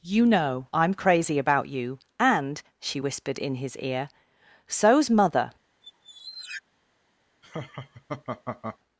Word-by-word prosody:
You 210 +7 +3
know 145 - +2
I'm 165 +4 +2
crazy 165 -5 +2
about 140 0 +2
you, 130 0 -7 0.2
and," 180 - +2 0.2
she 140 - -5
whispered 135 0 -5
in 135 -2 -5
his 130 -1 -9
ear, 130 +1 -5 0.6
"so's 240 +5 +5
Mother!" 205 -6 +3
150 Hz, 95 wpm, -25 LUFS, 135-195 Hz, 0.6 s, so's